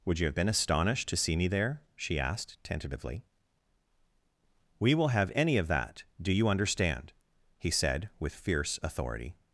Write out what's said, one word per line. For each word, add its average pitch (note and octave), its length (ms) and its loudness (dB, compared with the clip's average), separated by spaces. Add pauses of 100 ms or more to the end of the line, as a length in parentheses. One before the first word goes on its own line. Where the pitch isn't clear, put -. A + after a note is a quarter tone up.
Would E2+ 140 0
you F2 60 2
have C#2+ 100 -2
been F2 140 0
astonished G#2 640 0
to - 60 -4
see E2 200 0
me F2+ 120 2
there?" G#2+ 340 -2 (140)
she - 220 -4
asked C#2 460 -6
tentatively. - 600 -8 (1600)
"We A#2+ 140 6
will D#3 160 2
have G2+ 240 2
any D3 240 4
of E2 100 2
that, C#2 360 -2 (180)
do F#2+ 100 0
you G#2+ 160 4
understand?" F#2+ 640 0 (460)
he - 120 -2
said D2 480 0
with D2+ 160 -4
fierce D2+ 480 -2
authority. A#1+ 540 -6 (180)